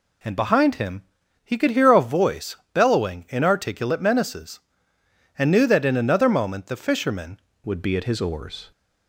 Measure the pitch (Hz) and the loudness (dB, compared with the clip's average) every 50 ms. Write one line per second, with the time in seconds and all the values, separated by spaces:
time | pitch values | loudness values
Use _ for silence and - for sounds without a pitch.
0 | _ _ _ _ _ 110 98 95 110 - 214 262 302 294 247 - 110 92 92 101 | _ _ _ _ _ -8 -4 -4 0 2 2 4 4 2 0 -2 -6 -6 -6 -10
1 | _ _ _ _ _ _ _ _ _ _ 240 226 - 294 220 262 262 262 240 190 | _ _ _ _ _ _ _ _ _ _ -2 0 0 0 2 4 6 6 6 6
2 | 127 113 135 170 196 127 76 - - - - _ _ _ _ 165 220 262 240 151 | 4 2 0 2 2 2 0 -4 -10 -14 -16 _ _ _ _ 2 4 4 4 2
3 | 107 95 87 87 87 _ - 123 139 180 196 190 - 120 98 - 120 120 156 - | 0 -2 -6 -10 -12 _ -4 -2 0 0 0 0 -4 -8 -6 -6 -4 -4 -4 -2
4 | 180 202 226 - - - - 82 80 - - - _ _ _ _ _ _ _ _ | 0 0 0 0 -2 -4 -8 -14 -14 -14 -18 -20 _ _ _ _ _ _ _ _
5 | _ _ _ _ _ _ _ - 139 147 170 220 269 240 226 160 135 139 131 123 | _ _ _ _ _ _ _ -2 0 2 4 4 4 4 2 2 2 2 0 2
6 | 117 120 156 190 262 254 214 139 107 95 95 98 - - 127 - - - 285 - | 2 2 2 2 2 2 2 0 -2 -2 -6 -8 -8 -8 -10 -6 -2 -4 -4 -2
7 | - 143 107 92 82 80 98 _ _ _ _ _ _ 107 98 87 - 98 92 92 | -2 -4 -6 -6 -8 -12 -14 _ _ _ _ _ _ -6 -6 -4 -2 -2 -2 -2
8 | - 120 117 - 98 87 80 76 - - - - - - _ _ _ _ _ _ | -2 -4 -4 -2 -2 -4 -4 -8 -10 -14 -16 -18 -18 -20 _ _ _ _ _ _
9 | _ | _